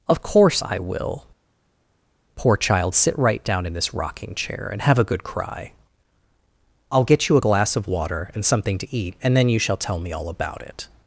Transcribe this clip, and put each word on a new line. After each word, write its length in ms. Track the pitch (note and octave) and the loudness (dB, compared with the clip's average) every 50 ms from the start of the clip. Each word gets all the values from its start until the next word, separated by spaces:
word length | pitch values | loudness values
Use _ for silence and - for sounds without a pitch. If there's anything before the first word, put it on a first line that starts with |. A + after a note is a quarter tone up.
| _ | _
"Of 160 | - E3 - - | 2 0 2 0
course 400 | - - G#3 G#3 F3 - - | 2 6 6 6 6 6 0
I 160 | - - - | -4 -4 -4
will. 480 | F#2+ - F2+ F#2 - - - - - - - - _ _ _ _ _ _ _ _ _ _ _ _ _ _ _ _ _ _ _ _ | -4 -4 -4 -4 -4 -4 -4 -6 -6 -10 -20 -20 _ _ _ _ _ _ _ _ _ _ _ _ _ _ _ _ _ _ _ _
Poor 200 | - - B2+ G#2 | 0 2 2 2
child; 400 | - - - G#2 F#2 F2 F#2 - | 2 2 0 2 2 2 0 0
sit 220 | - - E3 - | 2 0 0 0
right 260 | - C3 A2+ G#2+ - _ | 2 0 0 0 0 _
down 220 | - G2 F#2 F2 | -2 -2 -2 -2
in 80 | F2 E2 | -4 -6
this 200 | E2+ E2+ - - | -6 -6 -6 -4
rocking 400 | - D#2+ - - - - - F#2 | -6 -6 -6 -8 -12 -14 -10 -8
chair, 360 | - - - - - G#2 G2 | -8 -8 -8 -8 -10 -8 -8
and 100 | G2+ G#2 | -8 -2
have 160 | - D3 B2+ | -2 0 2
a 60 | B2 A2 | 2 0
good 200 | - - F#2 - | 0 -2 -6 -6
cry. 480 | - - F2+ F2 - G#2 F#2+ - - - _ _ _ _ _ _ _ _ _ _ _ _ _ _ _ _ _ _ _ _ _ _ _ | -10 -8 -8 -8 -8 -10 -12 -14 -16 -18 _ _ _ _ _ _ _ _ _ _ _ _ _ _ _ _ _ _ _ _ _ _ _
I'll 120 | C3+ C3 B2 | 2 2 6
get 240 | - D3+ - - | 6 4 4 6
you 100 | - D#3+ | 4 4
a 40 | C3+ | 4
glass 380 | - G#2+ G2+ G2 G#2 - - | 6 4 4 4 2 2 0
of 100 | B2 G#2 | -4 -2
water 440 | F#2+ F#2 F2 D#2 E2 E2+ D#2+ F2 - - | -2 -2 -2 -2 -4 -4 -6 -6 -8 -8
and 100 | A2 G#2 | -4 0
something 340 | - C3 A2 - G2+ G2 F#2 | 0 0 0 0 -2 -4 -4
to 180 | - - - | -6 -6 -6
eat, 200 | A#2+ F#2+ F2 F2 _ | -6 -6 -6 -8 _
and 140 | - B2+ B2+ | 0 2 4
then 120 | C3 B2+ B2 | 4 4 4
you 100 | A2+ A2+ | 2 2
shall 180 | - - G2 | 2 0 -2
tell 220 | - - - G2 E2 | -2 -2 -4 -4 -4
me 140 | F2 F2 | -4 -6
all 160 | E2 D#2+ D#2+ E2+ | -6 -6 -6 -8
about 340 | E2 - D#2 D2+ - - | -6 -6 -6 -6 -6 -10
it." 260 | - - - - - - - _ _ | -14 -16 -16 -18 -18 -20 -20 _ _